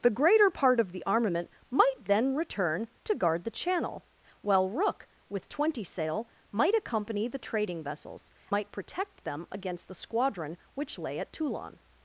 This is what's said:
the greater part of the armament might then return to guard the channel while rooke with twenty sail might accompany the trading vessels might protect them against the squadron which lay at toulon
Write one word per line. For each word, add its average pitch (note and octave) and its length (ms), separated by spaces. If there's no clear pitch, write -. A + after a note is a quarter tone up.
the - 80
greater F#4 400
part B3+ 300
of F#3+ 120
the F3+ 140
armament G3 440
might G#4+ 360
then A3+ 300
return G3+ 520
to A4 100
guard F3 300
the A3 80
channel E4 540
while F#3+ 280
rooke C#4+ 380
with G3+ 180
twenty D4 360
sail E3 440
might D4 240
accompany G#3+ 520
the A#3+ 100
trading F#3 460
vessels C#3+ 480
might G3+ 220
protect - 540
them D3+ 260
against F3+ 360
the F#3 80
squadron F#3 600
which C#4 240
lay D3 200
at F#3+ 140
toulon G3+ 460